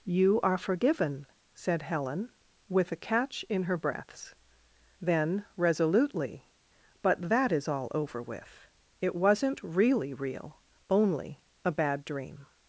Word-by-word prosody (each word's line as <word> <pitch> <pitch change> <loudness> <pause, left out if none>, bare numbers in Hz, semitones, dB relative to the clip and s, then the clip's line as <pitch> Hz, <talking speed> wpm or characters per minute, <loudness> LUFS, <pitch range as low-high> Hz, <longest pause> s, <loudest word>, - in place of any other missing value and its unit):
"You 190 +3 +4
are 185 -1 +3
forgiven," 185 - 0 0.3
said 170 -3 -2
Helen, 160 - -4 0.4
with 185 -2 +2
a - - -2
catch 230 - -1
in 195 -4 0
her 180 0 0
breaths; - - -6 0.7
then 175 +3 +1
resolutely, 175 - +2 0.6
"but 175 - +2
that 250 +3 +4
is 150 -2 0
all 135 -5 -2
over 145 -6 -3
with. 115 -3 -13 0.3
It 185 -1 0
wasn't 210 +9 +3
really 200 - +2
real 135 +3 -8 0.3
only 190 -8 +2 0.3
a 180 - +3
bad 145 -3 0
dream." 140 0 -9
175 Hz, 130 wpm, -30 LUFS, 150-200 Hz, 0.7 s, You